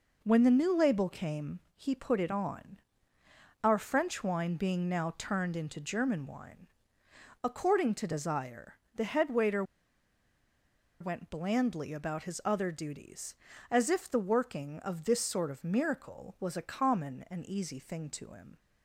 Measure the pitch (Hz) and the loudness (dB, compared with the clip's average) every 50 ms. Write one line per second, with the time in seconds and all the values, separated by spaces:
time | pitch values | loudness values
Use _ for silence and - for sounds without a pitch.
0 | _ _ _ _ _ 208 226 233 240 247 247 262 311 370 370 330 320 294 240 190 | _ _ _ _ _ 6 8 8 10 10 8 8 6 6 6 6 6 6 6 4
1 | 190 175 - - 202 156 151 151 147 151 170 180 _ _ _ _ - 269 262 254 | 0 -2 -2 -6 -6 -4 -4 -4 -6 -8 -10 -10 _ _ _ _ -4 -4 -4 -4
2 | - - 254 196 180 190 196 202 196 151 - - - - 202 - _ _ _ _ | 0 0 2 2 2 0 -2 -2 -2 -4 -6 -8 -14 -18 -20 -20 _ _ _ _
3 | _ _ _ _ _ _ - - - - _ _ - 220 220 202 - - - 269 | _ _ _ _ _ _ -20 -20 -20 -20 _ _ 4 4 4 4 2 2 2 2
4 | 339 359 - - - 190 175 170 170 175 175 151 196 190 185 180 175 175 180 175 | 2 2 -4 -4 -2 -2 0 0 0 -2 0 0 0 0 0 0 0 0 0 0
5 | 160 165 - - - - 202 190 180 175 165 170 156 151 - 160 147 - - 214 | -2 -2 -4 -8 -6 -4 -2 -2 0 -2 -2 -4 -6 -6 -8 -10 -8 -4 -2 -2
6 | 254 269 214 156 139 - - - 95 - - - 190 _ _ _ _ _ _ _ | 0 0 0 -2 -4 -8 -12 -14 -16 -18 -20 -20 -20 _ _ _ _ _ _ _
7 | _ _ - - - - - _ - - - - - 359 415 370 339 233 208 - | _ _ -20 -20 -20 -20 -12 _ -6 -6 -4 0 2 4 4 4 4 2 0 -2
8 | 220 170 160 147 143 175 151 143 131 127 120 - - - - _ _ _ _ - | -4 -4 -4 -4 -2 -2 -2 -2 -4 -6 -12 -16 -18 -20 -20 _ _ _ _ -4
9 | 226 196 - 302 320 294 240 233 220 214 202 202 196 - _ _ _ _ _ _ | -4 0 2 2 2 2 2 2 2 2 2 0 -2 -4 _ _ _ _ _ _
10 | _ _ _ _ _ _ _ _ _ _ _ _ _ _ _ _ _ _ _ _ | _ _ _ _ _ _ _ _ _ _ _ _ _ _ _ _ _ _ _ _
11 | 170 180 170 - 170 _ - 151 170 196 214 254 254 233 170 156 143 - 151 151 | -8 -8 -8 -8 -8 _ -8 -6 -2 0 2 2 2 0 -2 -4 -6 -6 -8 -6
12 | 147 160 156 160 - 185 160 - - 208 214 185 196 180 165 - 165 147 147 - | -6 -4 -6 -4 -6 -8 -10 -4 -2 -2 0 0 0 -4 -4 -6 -8 -8 -8 -10
13 | - - - - - - - _ _ - - - - - - 247 226 262 359 370 | -14 -18 -14 -14 -14 -14 -14 _ _ -20 -20 -20 -6 4 4 4 6 4 0 0
14 | - - - 240 190 180 220 247 247 - - 156 143 143 147 - - 196 180 165 | 0 -2 -2 0 2 2 2 2 2 -2 -6 -8 -8 -8 -10 -8 -6 -6 -6 -4
15 | 151 214 240 233 - - - 196 170 143 139 - - 165 185 240 311 330 262 - | 2 2 2 2 2 -2 -2 -2 -2 -2 -4 -6 -4 0 2 2 2 2 -2 -4
16 | - - - - - - - _ 190 180 - 175 - - - - 269 269 247 185 | -6 -16 -14 -14 -14 -16 -10 _ -6 -4 -4 -6 -8 -8 -4 0 2 2 2 2
17 | 147 139 127 131 - - 185 175 - - 190 202 190 - - - - - 175 165 | 0 -4 -8 -12 -10 -8 -8 -8 -8 -4 -4 -4 -4 -4 -8 -12 -10 -10 -8 -8
18 | 160 143 - - - - - 98 87 - - _ _ _ _ _ | -8 -8 -10 -12 -12 -14 -16 -18 -18 -20 -20 _ _ _ _ _